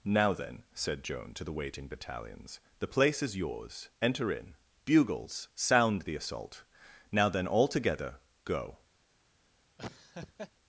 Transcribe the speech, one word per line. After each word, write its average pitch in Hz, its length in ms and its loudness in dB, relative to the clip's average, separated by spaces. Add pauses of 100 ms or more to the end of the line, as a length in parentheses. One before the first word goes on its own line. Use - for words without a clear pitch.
"Now, 104 300 4
then," - 300 -8 (100)
said 71 300 -4
Joan 60 320 -8
to - 80 -8
the 78 100 -6
waiting 71 340 -6
battalions, 57 720 -12 (200)
"the 101 80 -2
place 147 340 4
is 113 160 -4
yours, 60 520 -6 (120)
enter 120 300 2
in! 60 240 -6 (280)
Bugles, 107 720 2
sound 113 520 4
the 80 100 -4
assault! - 480 -8 (480)
Now, 104 160 6
then, 92 180 0
all 117 220 4
together, 76 520 -2 (260)
go!" 71 320 -4 (1900)